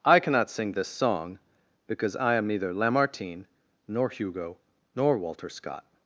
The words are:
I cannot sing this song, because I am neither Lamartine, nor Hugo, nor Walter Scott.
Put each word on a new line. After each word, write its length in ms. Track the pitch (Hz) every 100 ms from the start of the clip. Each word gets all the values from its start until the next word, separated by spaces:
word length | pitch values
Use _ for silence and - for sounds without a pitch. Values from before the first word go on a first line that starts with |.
I 160 | 143 170
cannot 300 | 170 135 104
sing 220 | - 107
this 160 | 95 92
song, 500 | - 127 92 85 101 _ _ _ _
because 300 | - 110 107
I 180 | - 123
am 140 | 117 107
neither 260 | 104 92
Lamartine, 720 | 90 117 131 139 - 95 87 98 _ _ _ -
nor 220 | 110 127
Hugo, 480 | - 98 90 85 90 _ _ _
nor 200 | 120 143
Walter 320 | 120 85 80 85
Scott. 360 | - 76 69 _ _